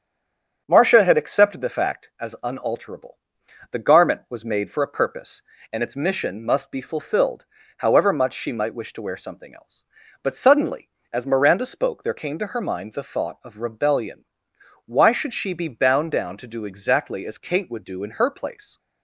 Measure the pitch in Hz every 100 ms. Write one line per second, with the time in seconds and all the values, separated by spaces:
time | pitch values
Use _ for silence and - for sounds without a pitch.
0 | _ _ _ _ _ _ - 180 240 233
1 | 180 151 - - 208 147 117 - 87 -
2 | - _ 113 110 123 131 117 117 - 87
3 | - _ _ _ _ - - 117 107 156
4 | 165 107 _ 117 113 104 101 - 139 -
5 | 117 - - - _ _ - 113 120 139
6 | 160 185 104 101 113 139 - 131 - 156
7 | - 208 110 62 _ _ _ _ 113 131
8 | 196 151 131 - 151 117 110 117 107 -
9 | 101 92 - 85 73 50 _ - _ _
10 | - _ 139 - 254 285 156 - _ _
11 | _ 123 131 135 143 185 254 - 104 -
12 | 117 - 151 160 208 240 165 90 104 139
13 | - 127 85 - 123 104 117 110 147 139
14 | 104 71 _ _ _ _ _ _ - 120
15 | 180 240 269 - 196 170 165 117 131 135
16 | 160 143 90 98 117 113 104 98 120 135
17 | - 101 95 - - 180 175 113 92 92
18 | 104 - 269 277 - - - - _ _